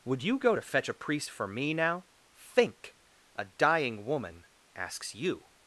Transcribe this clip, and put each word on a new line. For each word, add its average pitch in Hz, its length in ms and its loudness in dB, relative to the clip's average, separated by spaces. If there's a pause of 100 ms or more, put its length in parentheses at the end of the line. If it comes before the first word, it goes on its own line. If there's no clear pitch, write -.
"Would 127 200 -2
you 247 160 2
go 226 160 4
to 175 80 2
fetch - 260 0
a 120 60 -4
priest - 360 -4
for 104 200 -4
me 131 260 -2
now? 165 300 0 (280)
Think! - 640 0 (380)
A 104 120 -6
dying 131 600 2
woman 98 400 -4 (300)
asks - 400 -8
you!" 127 320 -4 (180)